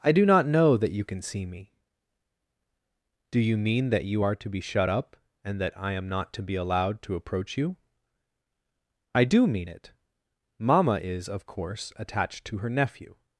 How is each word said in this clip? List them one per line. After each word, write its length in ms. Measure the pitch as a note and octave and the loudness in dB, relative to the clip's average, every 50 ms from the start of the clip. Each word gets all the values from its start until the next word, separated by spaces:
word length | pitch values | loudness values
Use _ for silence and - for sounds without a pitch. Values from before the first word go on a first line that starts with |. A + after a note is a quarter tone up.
| - | 4
"I 80 | D3+ | 4
do 140 | D#3 F#3+ G3+ | 6 6 6
not 220 | G3+ G3 F#3 C3+ | 8 6 6 6
know 300 | D3 D3+ D#3+ E3 D#3 C3 | 4 4 6 6 6 6
that 140 | G#2+ A2 G2+ | 4 2 0
you 140 | F#2 G2+ G2+ | 0 -4 -4
can 160 | - G2 - | -4 -6 -8
see 240 | - - - G2+ F#2+ | -8 -8 -8 -8 -8
me." 280 | F2+ F2+ E2+ F#2+ _ _ _ _ _ _ _ _ _ _ _ _ _ _ _ _ _ _ _ _ _ _ _ _ _ _ _ _ _ _ _ _ _ | -8 -10 -14 -16 _ _ _ _ _ _ _ _ _ _ _ _ _ _ _ _ _ _ _ _ _ _ _ _ _ _ _ _ _ _ _ _ _
"Do 100 | - B2 | 0 0
you 160 | A2+ A2 A2+ | 2 2 0
mean 340 | G#2+ G#2 A2 A2+ B2 C3 B2+ | 0 0 0 0 0 0 0
that 140 | A2+ G2 - | 0 -2 0
you 180 | G2 G#2 G#2+ | -2 0 0
are 140 | G2+ G2+ G#2+ | 0 0 -2
to 140 | - - G#2+ | -4 -6 -8
be 120 | G2 F#2 | -8 -6
shut 280 | - - - G#2 F#2+ F#2 | -8 -2 0 0 0 2
up, 280 | F#2 B2 - _ _ _ _ _ _ _ _ | 0 -2 -4 _ _ _ _ _ _ _ _
and 160 | G2+ G2+ G2 | -8 -4 -4
that 160 | F#2+ E2 - | -4 -4 -4
I 180 | F#2 F#2+ G2 G2 | -6 -6 -6 -6
am 140 | F#2+ F#2+ F#2+ | -6 -6 -4
not 240 | F#2+ F#2+ F#2 _ - | -4 -6 -6 _ -10
to 80 | - | -10
be 140 | G2+ F2+ G2 | -6 -4 -4
allowed 460 | F#2 F2 F2+ F2+ F2+ F#2 G2 G#2+ A2 - | -4 -2 0 0 0 0 0 -4 -6 -6
to 120 | - F#2+ | -6 -6
approach 420 | E2+ _ - - F#2 F#2 - - C3 | -6 _ -4 -4 -4 -4 -4 -4 -4
you?" 180 | C#3+ F3 F#3 _ _ _ _ _ _ _ _ _ _ _ _ _ _ _ _ _ _ _ _ _ _ _ _ _ _ _ - | -4 -4 -4 _ _ _ _ _ _ _ _ _ _ _ _ _ _ _ _ _ _ _ _ _ _ _ _ _ _ _ 2
"I 100 | B2 B2+ | 2 4
do 240 | B2+ F3 A#3 B3+ G3 | 6 6 4 4 4
mean 220 | A2+ F#2+ F2 | 0 -2 -4
it. 240 | F2 E2+ - _ - _ _ _ _ _ _ _ _ _ _ _ _ _ _ | -8 -12 -16 _ -20 _ _ _ _ _ _ _ _ _ _ _ _ _ _
Mamma 400 | A2 A#2+ D3 F3+ F#3 C3 G#2 F2 | 2 4 4 4 4 2 0 0
is, 300 | F2 F#2 F2+ F2+ F2+ - | -2 -6 -6 -6 -6 -8
of 160 | G2+ G2+ _ | -10 -10 _
course, 480 | - - - F2 E2+ G#2+ - - - - | -10 -8 -8 -8 -8 -8 -10 -12 -16 -12
attached 500 | - A2 - - G#2 F#2 - - - _ | -12 -12 -6 -4 -4 -4 -4 -6 -14 _
to 120 | - A2+ | -10 -8
her 120 | G2 G#2 A#2+ | -6 -6 -4
nephew." 460 | A#2+ C3+ C#3 B2 - - F2 - - _ _ _ _ | -2 -2 -2 -2 -4 -14 -20 -20 -20 _ _ _ _